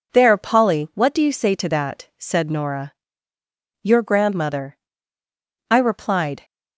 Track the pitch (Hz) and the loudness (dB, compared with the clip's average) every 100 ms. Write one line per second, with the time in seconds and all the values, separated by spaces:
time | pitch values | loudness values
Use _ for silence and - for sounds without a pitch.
0 | _ 247 247 202 - 226 220 156 151 - | _ 4 4 2 2 2 2 0 -4 -2
1 | 254 311 302 262 208 196 175 151 139 - | 0 2 -2 0 -2 -2 -2 -4 -4 -10
2 | - _ - 175 156 156 147 139 139 _ | -20 _ -4 -4 -2 -4 -4 -6 -10 _
3 | _ _ _ _ _ _ _ _ 196 233 | _ _ _ _ _ _ _ _ 0 2
4 | 208 202 208 185 151 143 135 _ _ _ | 2 0 0 -2 -4 -6 -10 _ _ _
5 | _ _ _ _ _ _ _ 240 247 214 | _ _ _ _ _ _ _ 0 0 -4
6 | - 190 151 139 _ _ _ | -4 -2 -2 -8 _ _ _